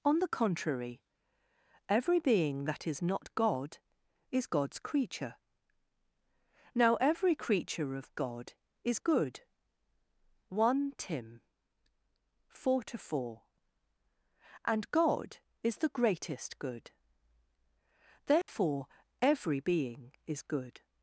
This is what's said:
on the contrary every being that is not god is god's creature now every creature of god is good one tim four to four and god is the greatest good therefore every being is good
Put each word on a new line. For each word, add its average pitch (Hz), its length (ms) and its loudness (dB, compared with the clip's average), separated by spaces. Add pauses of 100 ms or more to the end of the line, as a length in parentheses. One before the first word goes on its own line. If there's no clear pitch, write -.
on 294 140 4
the 349 100 2
contrary 131 760 -2 (840)
every 247 320 4
being 156 460 2
that - 220 -4
is 151 140 -2
not 180 340 -2
god 160 440 0 (520)
is 254 160 0
god's 143 320 -2
creature 185 560 -4 (1400)
now 233 220 4
every 330 400 2
creature 160 600 -2
of 135 200 -10
god 120 380 -4 (300)
is 233 140 0
good 185 460 0 (1080)
one 262 480 2
tim 117 440 -8 (1040)
four 262 380 -2
to - 120 -10
four 120 460 -6 (1200)
and 214 260 -2
god 311 480 0 (240)
is 233 160 -2
the 311 120 0
greatest - 680 -2
good 123 320 -10 (1400)
therefore 170 600 2 (340)
every 247 400 2
being 135 520 -2 (140)
is 151 160 -6
good 127 400 -6 (200)